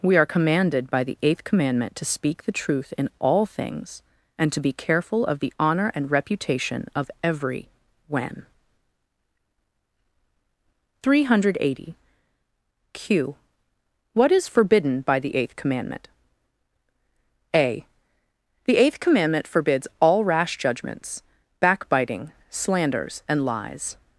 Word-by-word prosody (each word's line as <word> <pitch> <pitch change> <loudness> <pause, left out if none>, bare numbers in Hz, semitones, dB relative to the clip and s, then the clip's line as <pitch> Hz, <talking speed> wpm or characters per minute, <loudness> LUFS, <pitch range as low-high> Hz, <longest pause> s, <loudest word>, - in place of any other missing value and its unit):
We 185 -1 +5
are 155 - +8
commanded 160 -5 +1
by 130 -1 +1
the 130 - -8
eighth 155 +3 +1
Commandment 130 - 0
to - - -8
speak 150 +2 -2
the 220 - -2
truth 140 -9 -3
in 140 0 -2
all 200 +4 +3
things - - -9 0.4
and 160 -1 +2
to 150 - -2
be 140 -2 0
careful 175 - 0
of 150 -1 -2
the 135 - -3
honor 165 +8 +2
and 145 -3 -5
reputation 145 - -2
of 145 -2 -3
every 150 -6 -3 0.4
when. - - -5 2.6
Three 280 +2 +5
hundred 205 -6 +3
eighty. 145 +4 -3 1.0
Q. - - -1 0.8
What 245 +8 +5
is 380 -1 +4
forbidden 205 - +3
by 135 0 +2
the 140 +1 -6
eighth 125 -3 -1
Commandment? 130 -3 -5 1.5
A. - - +2 0.8
The 255 - +4
eighth 285 +5 +5
Commandment 160 - +3
forbids 145 -5 +1
all 175 +7 +6
rash 170 -2 +1
judgments, - - -5 0.4
backbiting, 155 -6 +1 0.2
slanders, 180 - -2
and 150 -1 +1
lies. 115 -5 -6
155 Hz, 120 wpm, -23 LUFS, 140-195 Hz, 2.6 s, are